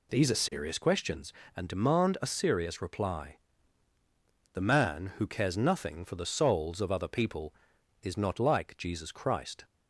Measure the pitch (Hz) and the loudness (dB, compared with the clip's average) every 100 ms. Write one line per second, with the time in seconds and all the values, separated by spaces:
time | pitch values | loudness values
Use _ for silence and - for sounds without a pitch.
0 | _ 127 143 - - 71 76 - 160 196 | _ 4 4 4 0 -2 -6 0 2 2
1 | - 82 - - - - 90 92 120 165 | 0 -6 -8 -16 -14 -10 -6 0 4 4
2 | 185 190 139 - 190 98 85 - 90 - | 4 2 -4 0 2 2 0 -4 -8 -2
3 | 98 82 71 - _ _ _ _ _ _ | -2 -2 -8 -16 _ _ _ _ _ _
4 | _ _ _ _ _ 90 98 147 104 76 | _ _ _ _ _ -2 4 4 4 0
5 | 95 - 107 - 95 90 139 185 80 80 | -8 -4 -4 0 0 2 2 2 -2 -8
6 | 90 90 87 - 151 90 78 85 95 92 | -10 -6 -6 2 4 4 0 -2 0 0
7 | 87 - 113 - 78 _ _ _ _ _ | 0 -2 -2 -2 -10 _ _ _ _ _
8 | 98 98 101 87 127 127 - - 87 85 | -6 -2 -2 2 2 2 -2 -8 -6 -6
9 | 78 - 135 92 - - - _ | -8 -6 -4 -2 -6 -14 -18 _